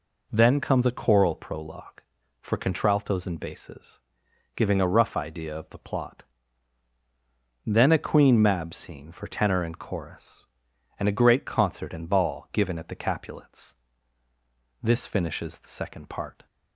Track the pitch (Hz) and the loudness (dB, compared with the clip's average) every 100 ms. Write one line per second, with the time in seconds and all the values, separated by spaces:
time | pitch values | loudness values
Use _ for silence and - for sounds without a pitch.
0 | _ _ _ 113 117 143 - 127 120 - | _ _ _ 4 4 4 2 2 2 0
1 | - 104 92 80 - 80 78 85 - - | 2 4 4 0 -8 -8 -8 -12 -16 -20
2 | _ _ _ _ - 101 101 90 107 104 | _ _ _ _ -6 -2 -2 0 0 0
3 | - 95 95 82 80 78 - - - - | -2 -4 -2 -6 -8 -10 -14 -16 -18 -20
4 | _ _ _ _ _ - 104 98 92 101 | _ _ _ _ _ -2 0 2 4 4
5 | 117 - 76 80 80 78 - - - 90 | 2 -2 -6 -8 -6 -8 -10 -18 -8 -6
6 | 76 - _ _ _ _ _ _ _ _ | -8 -14 _ _ _ _ _ _ _ _
7 | _ _ _ _ _ _ - 107 135 160 | _ _ _ _ _ _ 0 4 4 4
8 | - 151 143 117 107 92 82 - - 73 | 2 4 6 6 4 2 -4 -10 -14 -14
9 | 76 - 98 - 104 92 82 82 - 87 | -16 -12 -12 -2 0 0 -2 -8 -8 -8
10 | 73 - - - _ _ _ _ _ _ | -8 -18 -20 -20 _ _ _ _ _ _
11 | 101 104 120 127 - - 98 - 90 82 | -2 4 4 4 0 0 0 0 -10 -8
12 | 82 98 82 71 - - 98 82 - - | 0 2 2 -4 -6 -2 -2 -2 -8 -6
13 | - - - - - - - _ _ _ | -4 -4 -8 -14 -16 -18 -18 _ _ _
14 | _ _ _ _ _ _ _ _ 110 117 | _ _ _ _ _ _ _ _ -2 0
15 | - 98 85 - 82 - - - 85 80 | 0 -2 -2 -4 -8 -12 -14 -10 -10 -10
16 | 78 - 76 _ - _ _ | -12 -10 -10 _ -20 _ _